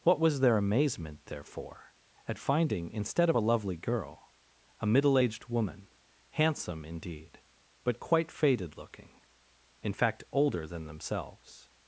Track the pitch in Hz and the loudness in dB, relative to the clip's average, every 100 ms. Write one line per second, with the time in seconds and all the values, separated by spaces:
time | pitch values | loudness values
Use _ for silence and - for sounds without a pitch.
0 | - 160 160 143 131 110 101 110 147 - | 4 4 2 4 4 6 4 2 2 -2
1 | 78 76 - 73 - - 67 - - _ | -8 -10 -12 -12 -10 -10 -10 -12 -20 _
2 | _ _ - 110 - 147 160 95 85 110 | _ _ -8 -4 0 2 2 0 -2 -6
3 | 104 - 170 127 110 117 101 85 - 120 | -2 0 2 2 2 2 0 -4 -2 -2
4 | 71 78 - _ _ _ _ _ 104 120 | -4 -14 -20 _ _ _ _ _ 2 4
5 | 139 135 127 107 - 117 101 98 95 _ | 6 4 2 -2 -4 -2 -2 -6 -20 _
6 | _ _ _ - 156 151 - 80 76 82 | _ _ _ 0 0 0 -6 -8 -8 -8
7 | 87 78 80 - _ _ _ _ - 117 | -8 -10 -12 -20 _ _ _ _ -4 -4
8 | - 165 160 - 147 120 85 - 73 - | 0 0 0 0 2 2 -2 -10 -16 -16
9 | - - _ _ _ _ _ _ 107 - | -20 -20 _ _ _ _ _ _ -6 0
10 | 117 - - 135 147 90 78 85 78 78 | -2 -2 -4 0 0 0 -6 -8 -8 -10
11 | - 101 73 - - - - _ | -4 -4 -4 -14 -20 -20 -20 _